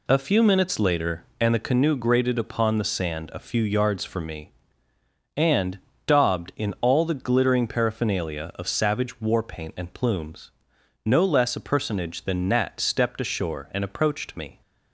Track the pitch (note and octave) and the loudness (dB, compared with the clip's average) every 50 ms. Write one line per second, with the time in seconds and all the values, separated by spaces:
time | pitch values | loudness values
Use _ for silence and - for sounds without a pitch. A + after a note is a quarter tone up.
0 | _ - C3+ C3+ - - G3 A3 A#3 G#3+ G3 F#3 F#3 - - - G#2+ F#2 F2 E2 | _ 2 2 2 2 2 2 4 6 6 4 4 2 0 0 0 2 2 2 2
1 | E2 E2+ E2+ - - _ _ _ A#2 A#2 A#2 A2 - - B2+ B2 C3+ D#3 D3+ B2+ | 0 -2 -2 -4 -8 _ _ _ 2 2 2 0 0 2 2 4 4 2 2 0
2 | A2 A#2+ A#2+ B2 A#2+ B2 B2 A#2+ G#2+ - - - A2+ A2 A2 G#2+ G#2 - - - | 2 2 4 4 2 2 -2 -2 -4 -4 -2 0 2 2 2 0 -2 -2 -4 -2
3 | F#2 E2+ E2 D#2+ D#2+ D#2+ - - - - - A#2 A2 G#2 G2+ G#2 G#2+ G#2+ G#2 F#2+ | -2 -2 -2 -4 -6 -8 -10 -12 -10 -4 -2 -2 0 0 2 2 2 2 0 -2
4 | - - - F2+ D#2+ D#2+ D#2 D2+ D2+ - _ _ _ _ _ _ _ _ _ _ | -8 -8 -6 -6 -6 -6 -8 -10 -12 -16 _ _ _ _ _ _ _ _ _ _
5 | _ _ _ _ _ _ _ D3 D#3+ E3+ C#3+ G#2+ F#2 F2+ F#2 - _ _ _ _ | _ _ _ _ _ _ _ 0 2 2 2 2 0 -2 -4 -8 _ _ _ _
6 | _ - D3 C#3+ C3+ G#2 F#2 F2 E2+ - _ - A2+ G2+ - - - B2 C3 D3+ | _ 2 4 4 6 4 2 0 -4 -10 _ -4 -4 -4 -2 0 2 2 2 2
7 | E3 D#3+ D#3+ C3 - B2+ B2 B2+ B2+ C3 B2+ B2 A#2+ A2 - A#2+ A2+ A2 G#2+ - | 2 0 -4 -4 0 2 2 4 4 4 2 2 0 0 0 0 0 0 0 -2
8 | A#2+ A2 G2 F#2 E2+ D#2+ D2+ D2+ D#2 - - - - - - - G#2+ G#2 G#2+ A2+ | -2 0 0 0 -2 -4 -6 -6 -8 -8 -8 -8 -8 -6 -2 0 0 0 0 0
9 | B2 A#2+ - _ A2 A2 A2+ A2+ A2 - - - D#2+ D#2+ - - F2+ F2 _ - | -2 -6 -6 _ -2 0 0 0 -2 -4 -10 -10 -10 -10 -8 -8 -10 -10 _ -2
10 | - A#2+ G#2 F2 D#2 D#2 D#2 - - - _ _ _ _ _ _ _ _ _ _ | 0 0 0 0 -4 -8 -12 -16 -20 -20 _ _ _ _ _ _ _ _ _ _
11 | _ A2 A#2+ D#3 F#3+ G3 D3+ C3 B2 - - A2+ - - C#3+ C#3 - - G#2+ F#2+ | _ 2 2 4 4 4 2 2 2 0 -4 -8 -4 -2 -2 -2 0 -2 -4 -4
12 | F2 E2 - - - - F#2 F2+ F2+ F#2+ A2+ A#2+ F#2 - _ - - - - - | -4 -4 -6 -6 -4 -2 -2 0 0 0 0 0 0 -2 _ -6 -4 -2 0 0
13 | B2 A#2+ - - B2+ - - - G2 E2 D#2 C#2 C#2 - - G2 G2+ F#2+ - - | 0 0 0 -6 -6 -6 -4 -4 -4 -4 -4 -6 -8 -8 -4 -4 -4 -4 -2 -2
14 | D#3 D3+ D3 - - - - E2+ D#2 C#2 - _ _ _ _ _ _ _ | -2 -2 -2 -4 -10 -10 -10 -12 -12 -12 -14 _ _ _ _ _ _ _